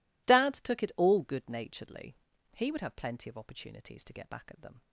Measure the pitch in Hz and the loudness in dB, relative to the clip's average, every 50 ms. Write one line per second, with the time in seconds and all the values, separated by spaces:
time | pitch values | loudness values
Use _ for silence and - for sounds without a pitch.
0 | _ _ _ _ _ - 247 254 269 285 269 - _ - 240 - 220 190 - - | _ _ _ _ _ 8 8 8 8 4 0 -4 _ -4 -2 -2 -2 -4 2 4
1 | 175 185 208 196 143 - 139 127 _ - 117 117 113 - - - - - - - | 6 6 6 6 4 -2 -4 -4 _ -6 -8 -8 -8 -8 -10 -12 -12 -12 -12 -14
2 | - - - _ _ _ _ _ _ _ - - 226 277 320 302 190 131 _ - | -14 -14 -18 _ _ _ _ _ _ _ -6 -4 -2 -2 -2 -4 -6 -6 _ -6
3 | - 123 120 120 - 120 120 113 107 - - - - 107 107 104 - - 117 - | -6 -6 -6 -6 -10 -10 -12 -12 -14 -12 -14 -12 -12 -12 -14 -14 -14 -14 -10 -8
4 | - - 120 - - _ 113 117 - - - - - - - 117 _ _ | -10 -8 -8 -14 -12 _ -12 -12 -12 -16 -20 -18 -18 -18 -18 -20 _ _